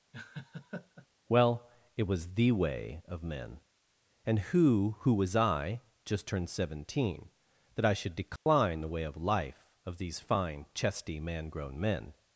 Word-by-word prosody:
Well, 120 0 +5 0.3
it 115 - +2
was 95 -3 -3
the 120 +3 +6
way 80 - -2
of 90 -2 -10
men, 75 -7 -8 0.7
and 110 -1 +3
who 110 - +4
who 130 - +4
was 100 -1 +1
I, 115 +1 +2 0.2
just 105 -2 -2
turned 90 -3 -3
seventeen, 75 -6 -3 0.4
that 115 - -2
I 110 -2 +6
should 100 -4 -4
decline 110 - +2
the 80 - -5
way 80 0 -4
of 75 -3 -7
life - - -2
of 90 -2 -8
these 85 -2 -5
fine, 80 -10 -1
chesty, 80 -2 -2
man 80 0 -6
grown 75 -1 -8
men? 105 -3 -2
95 Hz, 145 wpm, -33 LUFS, 80-110 Hz, 0.7 s, the